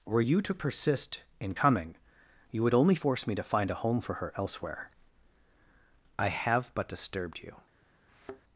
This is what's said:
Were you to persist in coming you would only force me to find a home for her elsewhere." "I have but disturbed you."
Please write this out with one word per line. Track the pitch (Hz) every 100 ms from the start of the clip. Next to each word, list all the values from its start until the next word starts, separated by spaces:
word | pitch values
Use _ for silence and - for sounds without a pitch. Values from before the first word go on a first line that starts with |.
Were | - 113
you | 117 180
to | 196
persist | 190 143 - - 139 - - - _
in | 98
coming | 92 147 107 82 - _ _ _ _ _
you | 110
would | 117
only | 120 170
force | 175 143 127 -
me |
to | 101
find | - 107 98
a |
home | 90 117 120
for | -
her | 90 87 -
elsewhere." | 98 - 85 - - _ _ _ _ _ _ _ _ _ _ _ _ -
"I | 101
have | - - 120 123
but | - 95
disturbed | 82 - 98 90 -
you." | 82 - _ _ _ _ _ _ - - _